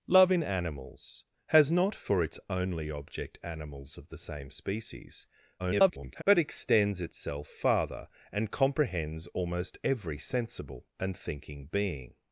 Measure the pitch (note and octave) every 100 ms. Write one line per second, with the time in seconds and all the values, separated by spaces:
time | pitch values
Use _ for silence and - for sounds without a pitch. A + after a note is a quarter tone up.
0 | - F#3 F3+ F3+ C#3+ F#2+ F2 C#2+ C2 -
1 | - - _ _ _ D#3 C#3+ E3+ G3 -
2 | - G2 D#2+ - - F#2 F#2 E2+ D#2 D2
3 | C#2+ - C#2+ - F2 D#2+ D2+ C#2+ C#2 -
4 | C#2+ D#2 - D2+ C#2 - - A2 A2 B1
5 | - - - _ _ _ - G3+ G3 -
6 | C#3 - - F#3 D3+ - - A2+ G#2 F#2
7 | E2+ - D#2+ C#2+ D2+ - C3 G#2+ D2+ A#1+
8 | - _ - G#2 A2 - C3+ C#3 B2+ F2
9 | D#2 D#2+ E2 - F2 F2 F2 - B2+ B2+
10 | F2+ D2 - B2 A#2 - C#2 B1+ _ -
11 | F#2+ F2+ - D2 - D2 C#2 G2+ G2+ D2
12 | B1 _ _